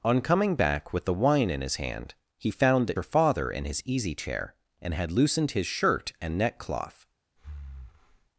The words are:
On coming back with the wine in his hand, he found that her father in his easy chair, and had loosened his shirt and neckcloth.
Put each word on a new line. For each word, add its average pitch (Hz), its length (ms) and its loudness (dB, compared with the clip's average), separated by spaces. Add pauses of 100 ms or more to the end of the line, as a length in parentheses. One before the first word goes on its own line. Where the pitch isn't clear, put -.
On 123 160 4
coming 180 360 2
back 73 380 0
with 90 120 -2
the 92 80 0
wine 120 380 2
in 69 100 -2
his 67 140 -4
hand, 58 400 -8 (240)
he 113 100 0
found 131 380 4
that - 120 -2
her 92 60 -2
father 143 480 2
in 69 140 -4
his 71 220 -6
easy 120 280 -2
chair, 55 420 -6 (260)
and 85 120 -4
had 82 160 -2
loosened 143 420 2
his 95 140 -2
shirt - 540 -2
and 82 180 -4
neckcloth. - 680 -4 (1300)